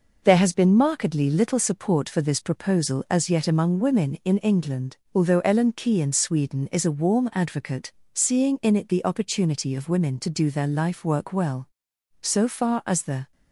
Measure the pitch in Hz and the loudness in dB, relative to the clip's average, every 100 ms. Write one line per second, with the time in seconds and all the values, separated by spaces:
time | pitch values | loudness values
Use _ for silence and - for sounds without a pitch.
0 | _ _ - 180 190 185 185 208 294 311 | _ _ 4 6 4 4 4 6 4 0
1 | 175 147 143 156 226 254 - - - 160 | -4 0 0 0 0 0 -2 -4 0 0
2 | 135 170 151 139 - 165 - 185 151 135 | 0 -2 -2 -4 -4 -4 0 0 0 -4
3 | - 180 - 165 160 160 170 180 262 247 | -2 -2 0 0 2 2 2 0 0 0
4 | 139 - 185 196 214 196 147 131 131 - | 0 -2 -2 0 2 0 0 -6 -6 -12
5 | _ 190 175 175 185 214 240 - 240 202 | _ 0 2 2 2 2 2 0 0 0
6 | 143 - - 160 143 135 139 180 170 147 | 0 -2 0 0 0 -4 -4 -2 -2 0
7 | 170 233 247 185 170 147 - 131 - _ | 0 0 0 -2 -4 -4 -6 -8 -8 _
8 | - - - 254 269 269 220 208 - 180 | -12 -4 0 2 2 2 2 2 2 0
9 | 185 180 208 - 170 143 135 131 139 180 | 0 -2 -4 0 0 0 -4 -6 -2 0
10 | 156 131 180 156 151 143 143 147 165 175 | 0 -2 -6 -2 -2 0 -2 0 -2 -2
11 | 170 147 - 190 165 131 135 _ _ _ | -2 -2 -2 -4 -2 -4 -10 _ _ _
12 | _ _ - 202 240 - 233 233 - 180 | _ _ -4 0 0 0 -2 -2 -2 -4
13 | - 135 135 _ _ | -2 -8 -8 _ _